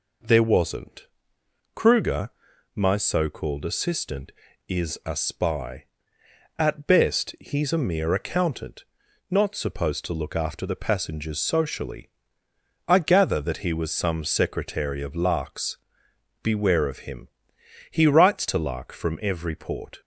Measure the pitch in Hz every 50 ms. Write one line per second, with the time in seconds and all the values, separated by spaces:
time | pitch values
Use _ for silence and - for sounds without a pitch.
0 | _ _ _ _ - 113 117 113 113 113 107 92 85 - - 58 - - _ -
1 | - _ _ _ _ _ _ _ _ _ _ _ _ _ _ - - 220 247 233
2 | 143 80 69 76 95 113 _ _ _ _ _ _ _ _ _ 104 98 95 98 104
3 | - - - 82 78 73 - - 90 78 71 71 78 85 - - - 170 - -
4 | - - 71 67 67 - _ _ - _ _ _ _ - 92 90 87 78 - -
5 | _ 78 76 - - - - _ 92 85 80 71 64 62 64 65 _ _ _ _
6 | _ _ _ _ _ _ _ _ _ _ _ - 156 151 - - 143 - 185 175
7 | 104 73 - - - - - _ - - - 143 151 135 - 160 135 95 85 78
8 | 80 80 90 104 _ - - 180 185 165 - - - 60 - - - _ _ _
9 | _ _ _ _ _ _ 175 196 214 196 - - - 104 - - 85 78 71 -
10 | - - 87 80 78 - - 82 80 80 - - 95 90 92 _ - - 107 95
11 | - - 80 78 73 80 76 - - - - 160 160 147 - - 71 62 57 57
12 | - _ _ _ _ _ _ _ _ _ _ _ _ _ _ _ _ - 175 190
13 | 156 - 175 196 196 127 90 76 73 82 80 - - 90 82 80 82 80 - -
14 | - 85 82 82 78 - - - 92 - - 82 76 - - 80 73 71 71 71
15 | 71 69 71 85 87 90 85 73 67 - _ - - - - _ _ _ _ _
16 | _ _ _ _ _ _ _ _ _ 113 110 104 104 95 87 80 73 69 69 -
17 | - 73 67 58 58 _ _ _ _ _ _ _ _ _ - - - - - -
18 | 160 151 139 156 175 202 202 - - - - 85 78 69 62 62 - - - -
19 | - 82 80 - - 101 92 82 80 85 78 _ - - 76 64 - - - -
20 | _